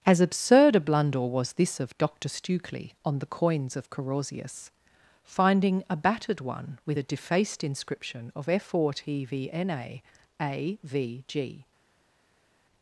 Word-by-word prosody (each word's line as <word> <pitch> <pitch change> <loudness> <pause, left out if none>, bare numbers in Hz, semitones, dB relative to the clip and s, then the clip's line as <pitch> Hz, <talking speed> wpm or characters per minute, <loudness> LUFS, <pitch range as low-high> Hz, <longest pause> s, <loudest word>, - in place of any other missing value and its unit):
As 185 -2 +7
absurd 245 - +8
a - - +9
blunder 145 -5 +2
was 125 0 -2
this 175 0 +1
of 130 -3 -6
Doctor 150 -1 -1
Stukeley 180 +3 -5
on 150 -3 0
the - - -8
coins 155 -6 0
of 140 - -8
Carausius; 140 0 -6 0.5
finding 190 0 +3
a - - +1
battered 190 +2 0
one 130 +1 -8
with 150 -1 -1
a 145 - -1
defaced 170 +9 -1
inscription 135 -4 -7
of 145 - -9
FORTVNA 150 - -3 0.4
A 150 +6 -3
V 135 -4 -5
G. 145 +1 -6
150 Hz, 125 wpm, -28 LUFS, 135-180 Hz, 0.5 s, a